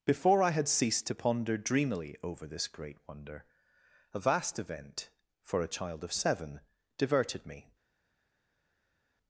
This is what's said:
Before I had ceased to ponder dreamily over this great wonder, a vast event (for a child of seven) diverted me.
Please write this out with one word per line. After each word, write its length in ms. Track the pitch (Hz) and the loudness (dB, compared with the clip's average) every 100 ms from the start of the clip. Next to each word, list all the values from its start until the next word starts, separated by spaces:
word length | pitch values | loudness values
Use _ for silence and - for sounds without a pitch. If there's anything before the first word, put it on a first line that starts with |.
Before 380 | - 139 185 196 | 2 4 6 6
I 80 | 180 | 6
had 180 | 156 151 | 2 2
ceased 380 | - 117 - - | 2 2 0 -2
to 80 | |
ponder 440 | 110 123 117 113 110 | 0 2 2 0 0
dreamily 580 | 104 131 143 92 73 - | 2 2 2 0 -4 -6
over 240 | 87 80 76 | -6 -6 -8
this 200 | 82 - | -6 -6
great 300 | - 76 71 - | -6 -12 -12 -16
wonder, 380 | 73 73 73 - _ _ _ _ _ _ | -14 -12 -14 -16 _ _ _ _ _ _
a 60 | 104 | 0
vast 380 | 123 170 - - | 2 2 -2 -6
event 520 | 87 78 71 - - _ _ _ | -6 -8 -8 -12 -12 _ _ _
(for 200 | - 95 | -2 0
a 60 | 82 | 0
child 360 | - 90 80 | -4 -6 -6
of 100 | 87 | -6
seven) 480 | - 170 127 76 71 _ _ _ - | -2 0 0 -4 -12 _ _ _ -2
diverted 500 | 131 139 - - 76 | 2 4 2 -4 -10
me. 240 | 71 - _ _ _ _ _ _ _ _ _ _ _ _ _ _ _ | -16 -16 _ _ _ _ _ _ _ _ _ _ _ _ _ _ _